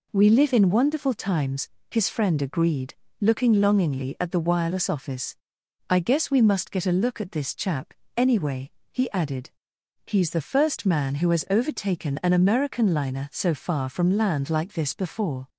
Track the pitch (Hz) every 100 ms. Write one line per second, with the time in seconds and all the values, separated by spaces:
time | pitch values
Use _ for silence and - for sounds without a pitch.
0 | _ 196 208 226 285 240 190 208 285 294
1 | 277 233 196 170 135 135 - - _ 233
2 | - - 202 151 139 - 170 143 131 -
3 | - _ 202 226 247 208 202 208 165 135
4 | 135 - 180 180 165 175 165 185 - 147
5 | - 131 - - _ _ _ _ _ 180
6 | 175 285 - 269 214 196 - 190 180 175
7 | 240 - 175 156 139 - 196 143 - _
8 | - - 254 226 151 131 135 _ _ -
9 | 262 196 147 131 131 _ _ _ _ _
10 | - 202 170 165 - 269 311 - 196 160
11 | 135 143 175 170 - 202 254 - 202 180
12 | 147 135 180 180 185 240 285 - 214 160
13 | 135 131 143 - 185 151 - 151 131 -
14 | 175 202 214 147 139 156 170 - 147 -
15 | 185 - 196 131 131